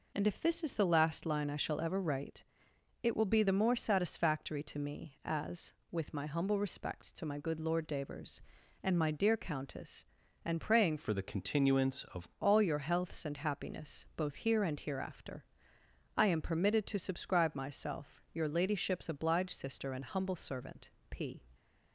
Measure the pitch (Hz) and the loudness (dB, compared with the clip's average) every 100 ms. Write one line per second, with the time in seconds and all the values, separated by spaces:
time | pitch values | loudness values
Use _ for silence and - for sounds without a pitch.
0 | _ - 202 - 330 330 294 - 185 165 | _ 0 0 2 0 0 -2 2 4 6
1 | 160 - 160 151 147 147 - 147 165 190 | 4 2 0 0 0 -2 -2 0 0 0
2 | 180 135 143 - - _ _ _ _ _ | 0 -2 -4 -10 -16 _ _ _ _ _
3 | 226 - 208 220 196 196 226 240 - 190 | -2 2 4 4 4 4 4 2 2 2
4 | 175 - 160 156 - 147 - 147 143 147 | 0 0 0 0 -2 -6 -4 -4 -4 -6
5 | 139 - - 156 165 175 - _ _ 170 | -10 -10 -4 -2 -2 -6 -8 _ _ -4
6 | 151 147 147 160 190 208 202 - - - | -4 -4 -2 -2 0 0 0 -2 -6 -6
7 | - - 156 147 160 156 156 165 156 143 | -10 -6 -6 -4 -4 -2 0 -2 0 -4
8 | 139 - - - - - - _ 196 175 | -4 -8 -8 -10 -12 -20 -20 _ 0 2
9 | 156 151 208 226 - 143 139 - - - | 2 2 2 2 -2 -6 -6 -10 -10 -12
10 | - _ _ _ - 165 - 226 185 151 | -14 _ _ _ -4 -4 4 4 4 2
11 | - 98 - 98 - 147 139 135 131 - | 0 -2 0 -4 0 4 6 6 4 0
12 | - - - _ 202 214 196 147 139 175 | -8 -10 -10 _ 4 6 4 0 0 0
13 | 180 - 151 147 156 143 139 - 151 - | 0 -4 -4 -2 -4 -2 -6 -8 -6 -8
14 | - - 151 - 226 220 190 151 - 135 | -8 -2 -2 0 2 2 2 -2 -4 -4
15 | - - - 160 - _ _ _ _ _ | -6 -10 -12 -12 -14 _ _ _ _ _
16 | _ - 214 165 - 165 196 220 - 196 | _ 2 2 2 0 2 2 2 0 -4
17 | - 175 - 180 160 143 135 - 156 139 | -2 -6 0 2 2 0 -6 -4 -4 -6
18 | - - _ 165 151 160 190 202 - 185 | -10 -20 _ -4 0 0 0 0 0 -2
19 | - 147 160 170 185 - 135 - 139 131 | -2 -2 2 2 0 -4 -2 -4 -4 -6
20 | 135 190 190 180 - 131 147 - - _ | -4 -2 -2 -2 -2 -4 -8 -12 -16 _
21 | _ - 143 - - - _ _ _ | _ -6 -6 -8 -16 -20 _ _ _